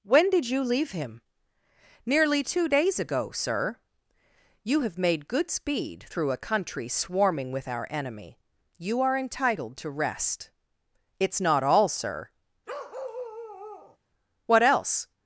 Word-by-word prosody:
"When 290 - +6
did 345 -10 +2
you 265 +2 0
leave 255 +3 0
him?" 125 -10 -7 0.9
"Nearly 295 +1 +4
two 340 +5 0
days 315 +6 +3
ago, - - -3
sir." - - -2 0.8
"You 280 +8 +2
have 215 - -4
made 170 -5 0
good 310 +9 -1
speed 110 - -4
through 155 -6 -2
a 130 - -5
country 210 - -3
swarming 175 -2 0
with 135 0 -6
our 120 -2 -5
enemy. 130 -8 -8 0.4
You 220 +9 -2
are 265 0 +2
entitled 245 - -2
to 155 - -7
rest." 150 +1 -2 0.7
"It's 190 +1 0
not 155 -6 +3
all, 205 +8 +6
sir?" - - -5 2.2
"What 230 -1 +7
else?" 240 - +4
205 Hz, 130 wpm, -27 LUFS, -, 2.2 s, What